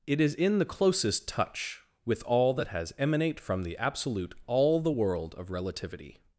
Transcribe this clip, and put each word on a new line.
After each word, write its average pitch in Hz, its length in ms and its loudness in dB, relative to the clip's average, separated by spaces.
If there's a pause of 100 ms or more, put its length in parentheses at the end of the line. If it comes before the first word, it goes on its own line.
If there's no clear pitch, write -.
It 143 120 2
is 151 140 4
in 196 240 2
the 175 80 4
closest - 600 2
touch - 580 -4 (200)
with 113 180 0
all 127 320 4
that - 140 -2
has 85 280 -4
emanate 151 420 0
from 95 220 -2
the 85 160 -6
Absolute 110 560 -4 (140)
all 143 320 4
the 160 120 0
world 92 460 0
of 90 140 -10
Relativity. 90 720 -6 (180)